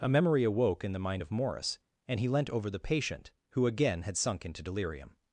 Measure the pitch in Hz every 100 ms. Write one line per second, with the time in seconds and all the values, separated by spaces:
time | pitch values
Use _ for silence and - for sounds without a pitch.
0 | 131 139 175 147 113 104 120 87 104 95
1 | 95 95 - 107 131 - - - _ _
2 | - 127 123 139 135 117 104 98 - 156
3 | - - - _ _ - 240 110 143 85
4 | 87 92 127 95 85 80 80 95 87 73
5 | 64 _ _